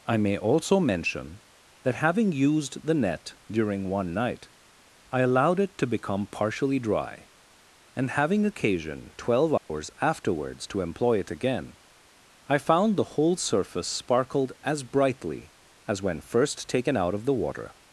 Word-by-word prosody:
I 115 -1 +2
may 100 -1 +2
also 160 - +3
mention, 90 - -1 0.4
that 130 -2 +1
having 175 - +3
used 145 -1 +1
the 160 +2 +2
net - - -2
during 100 -2 -1
one 95 -3 -2
night, - - -3 0.6
I 130 0 +2
allowed 130 +9 +4
it 200 -1 0
to - - 0
become 105 -3 -3
partially 120 +8 -1
dry, 110 -5 -3 0.7
and 130 0 -2
having 200 +9 +3
occasion 80 - -2
twelve 140 +6 +2
hours 75 -1 -3
afterwards 65 -1 -2
to 100 - -3
employ 115 +8 +1
it - - -7
again, 115 - -3 0.7
I 140 - +4
found 170 - +4
the - - -2
whole 165 +4 +4
surface - - -1
sparkled 130 +1 0
as 145 +1 -1
brightly 135 +1 -1 0.4
as 100 -3 -2
when 90 -7 -3
first - - 0
taken - - +1
out 90 +3 +1
of 105 +3 -7
the 140 - +3
water. 130 - -4
125 Hz, 150 wpm, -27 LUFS, 100-150 Hz, 0.7 s, allowed